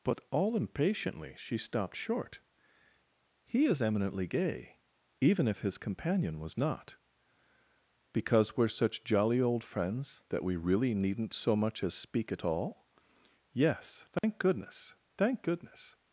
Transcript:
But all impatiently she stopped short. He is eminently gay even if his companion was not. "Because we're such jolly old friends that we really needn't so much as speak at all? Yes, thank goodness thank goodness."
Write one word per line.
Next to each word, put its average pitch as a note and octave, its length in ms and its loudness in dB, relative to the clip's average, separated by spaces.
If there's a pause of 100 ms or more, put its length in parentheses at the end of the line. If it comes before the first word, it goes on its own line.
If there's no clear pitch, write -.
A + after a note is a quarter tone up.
But - 280 0
all G3 240 2
impatiently C#3 800 -2
she - 200 -6
stopped G#2+ 380 -4
short. - 460 -6 (1000)
He C4+ 220 2
is E3 160 2
eminently G2 460 0
gay C#3 520 -4 (420)
even E3 260 4
if G#2 140 -2
his G2+ 160 -2
companion G#2+ 640 -2
was D#2+ 180 -6
not. C#3 400 -4 (1120)
"Because A2 460 4
we're A#2 100 4
such - 360 0
jolly A2+ 360 4
old A#2+ 240 2
friends G#2+ 680 -4
that - 140 -2
we F#2 120 2
really G2 380 2
needn't G2+ 400 0
so A2 220 2
much G#2+ 280 0
as F2 100 0
speak - 380 -4
at F#2 140 -6
all? F2+ 420 -2 (640)
Yes, - 580 -2
thank - 280 -2
goodness - 580 -2 (220)
thank A#3 260 0
goodness." - 540 -6 (160)